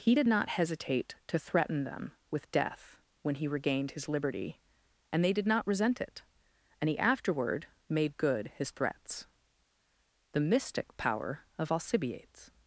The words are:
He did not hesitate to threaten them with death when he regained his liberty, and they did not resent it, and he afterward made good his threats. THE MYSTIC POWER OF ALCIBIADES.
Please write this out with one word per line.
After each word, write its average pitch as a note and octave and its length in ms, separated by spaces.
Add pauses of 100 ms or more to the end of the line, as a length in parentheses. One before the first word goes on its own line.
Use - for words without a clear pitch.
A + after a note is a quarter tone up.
He A#3 140
did B3 160
not G#3+ 220
hesitate D#3 640 (100)
to D#3+ 140
threaten D#3 440
them - 280 (180)
with - 220
death - 480 (240)
when D3 100
he D3 140
regained C#3 440
his - 160
liberty, C#3+ 520 (520)
and E3+ 120
they F#3+ 100
did G3+ 140
not A3 180
resent G#3 340
it, - 220 (580)
and D#3 80
he D3+ 120
afterward D#3+ 680 (240)
made D#3 260
good B2+ 420
his C#3+ 120
threats. - 560 (1080)
THE D#3 60
MYSTIC - 580
POWER A#2 420 (180)
OF D#3+ 140
ALCIBIADES. - 800 (140)